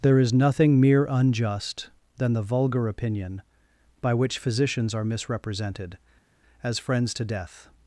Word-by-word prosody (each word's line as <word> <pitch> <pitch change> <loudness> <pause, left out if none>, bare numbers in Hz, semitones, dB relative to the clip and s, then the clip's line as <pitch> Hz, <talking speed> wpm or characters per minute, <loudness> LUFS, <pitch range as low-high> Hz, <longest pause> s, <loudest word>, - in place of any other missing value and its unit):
There 135 -2 +6
is 125 -2 +3
nothing 140 +1 +5
mere 140 +1 +6
unjust 120 -7 -1 0.3
than 125 -2 0
the 115 - -1
vulgar 125 +2 0
opinion, 100 -3 -6 0.6
by 120 -2 +1
which 130 +2 0
physicians 120 -3 -1
are 110 -1 -3
misrepresented, 105 -5 -6 0.6
as 120 -2 -2
friends 120 -4 -1
to 120 - -5
death. 105 -6 -9
120 Hz, 135 wpm, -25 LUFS, 110-130 Hz, 0.6 s, There